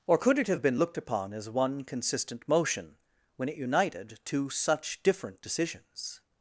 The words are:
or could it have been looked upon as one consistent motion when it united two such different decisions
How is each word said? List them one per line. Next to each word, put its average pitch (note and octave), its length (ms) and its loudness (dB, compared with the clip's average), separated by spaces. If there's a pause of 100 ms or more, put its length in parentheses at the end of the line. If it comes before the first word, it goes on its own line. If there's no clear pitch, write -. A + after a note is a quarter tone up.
or E3+ 100 6
could C4 240 4
it A3+ 80 0
have D#3 140 0
been C3+ 200 4
looked E3+ 180 2
upon G2+ 360 -2
as G#2+ 160 -8
one C3 340 0
consistent B2 640 -6
motion B2 500 0 (400)
when C3 120 -4
it D#3 80 -8
united B2+ 680 -2
two C#3 240 -2
such - 540 -2
different B2 380 0
decisions - 800 -6 (200)